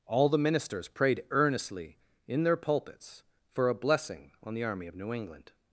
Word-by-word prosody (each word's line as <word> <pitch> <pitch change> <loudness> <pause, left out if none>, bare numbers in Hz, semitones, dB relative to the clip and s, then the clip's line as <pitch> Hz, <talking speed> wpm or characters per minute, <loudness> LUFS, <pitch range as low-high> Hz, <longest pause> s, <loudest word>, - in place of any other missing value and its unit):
All 135 +6 +4
the 155 - +4
ministers 155 -1 0
prayed 135 -3 +2
earnestly, 105 - +1 0.3
in 140 +7 0
their 170 0 +4
pulpits, 150 -3 -4 0.3
for 125 -1 +2
a 125 - +1
blessing 145 - -1
on 110 - -9
the 115 +1 -3
army 100 -6 -4
of 85 - -14
New 100 +5 -7
England. 100 - -10
125 Hz, 180 wpm, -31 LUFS, 100-150 Hz, 0.3 s, All